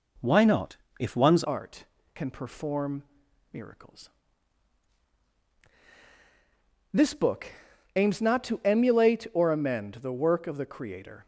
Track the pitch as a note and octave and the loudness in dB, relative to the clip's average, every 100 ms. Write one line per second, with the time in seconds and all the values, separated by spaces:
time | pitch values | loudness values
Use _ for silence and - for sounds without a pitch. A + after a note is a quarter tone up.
0 | _ - A#2+ F3+ A3 D3 F2+ - _ _ | _ -8 0 4 4 2 -2 -14 _ _
1 | B2 B2 C#3 E3+ - A#2+ - - - _ | -6 2 4 4 2 -8 -10 -20 -20 _
2 | _ - C#3+ - - - D3+ D3 C#3+ C#3+ | _ -12 -10 -10 -14 -10 -6 -4 -4 -8
3 | C#3 _ _ _ _ - G#2 - - - | -12 _ _ _ _ -16 -16 -20 -20 -20
4 | - _ _ _ _ _ _ _ _ _ | -20 _ _ _ _ _ _ _ _ _
5 | _ _ _ _ _ _ _ _ _ - | _ _ _ _ _ _ _ _ _ -20
6 | - _ _ _ _ _ _ _ _ F#3 | -20 _ _ _ _ _ _ _ _ 0
7 | D4+ - C#3+ F#2 - - - _ _ F#3+ | 0 2 -2 -2 -12 -20 -20 _ _ 0
8 | G#3 - A3 B3 - A3+ G3+ G#3+ B3 A#3 | 0 2 0 0 -4 -2 0 2 4 6
9 | A3+ A3+ - E3+ E3+ D#3 C#3 A#2+ G2+ A2+ | 4 2 -4 0 2 0 -2 -4 -6 -10
10 | C3 B2+ D#3+ E3+ E3+ C#3+ C3 - A#2+ F#2 | -10 -2 0 0 -2 -8 -10 -10 -12 -12
11 | F#2+ G#2+ | -14 -20